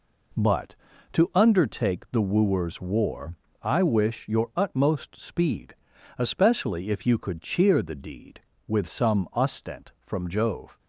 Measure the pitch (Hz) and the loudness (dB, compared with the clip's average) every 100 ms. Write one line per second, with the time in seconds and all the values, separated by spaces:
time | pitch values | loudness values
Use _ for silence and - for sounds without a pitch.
0 | _ _ _ - 107 85 - - _ - | _ _ _ -2 0 0 -4 -20 _ -20
1 | _ - 165 180 226 190 127 - 110 90 | _ 0 2 4 4 4 2 0 0 -2
2 | - 117 98 107 104 95 87 - 90 107 | -2 -2 2 2 2 0 -2 -6 -4 -2
3 | 98 62 76 85 _ _ 104 147 185 110 | -2 -4 -12 -14 _ _ -2 0 2 2
4 | 107 - - 110 117 - 190 131 143 156 | 2 -2 -2 -2 0 -2 -2 0 0 0
5 | - - - - 175 87 - - _ _ | -6 -20 -8 -2 -2 -2 -10 -20 _ _
6 | - - 123 - 202 240 113 87 95 104 | -20 -6 -6 2 2 2 -2 -4 -2 0
7 | 120 117 - 82 - - 202 156 82 73 | 2 0 -2 -8 -6 2 4 4 0 -8
8 | 78 64 - - _ _ - 107 90 - | -10 -14 -16 -20 _ _ -2 -2 -2 0
9 | 117 104 90 120 139 - - 71 - _ | 2 2 0 -2 -2 -4 -12 -12 -16 _
10 | _ 95 90 98 113 73 71 - | _ -6 -4 -2 -2 -2 -10 -20